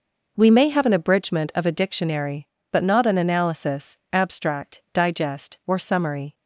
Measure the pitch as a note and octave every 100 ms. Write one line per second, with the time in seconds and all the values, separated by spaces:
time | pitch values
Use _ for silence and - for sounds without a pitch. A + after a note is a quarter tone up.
0 | _ _ _ - A3 A3+ D4 C#4+ C4+ F#3+
1 | E3 G3 - E3 D3+ - E3+ E3 F#3+ -
2 | E3 D3+ C#3+ C#3+ - _ _ F3+ F#3 A3
3 | A#3 F#3+ F3 F3 F3 D#3+ D3+ C#3 - -
4 | _ F#3 F#3+ - D#3+ C#3+ - - _ -
5 | F3 E3+ D3+ C#3 - - - F3+ - F#3
6 | E3 C#3+ C#3+ _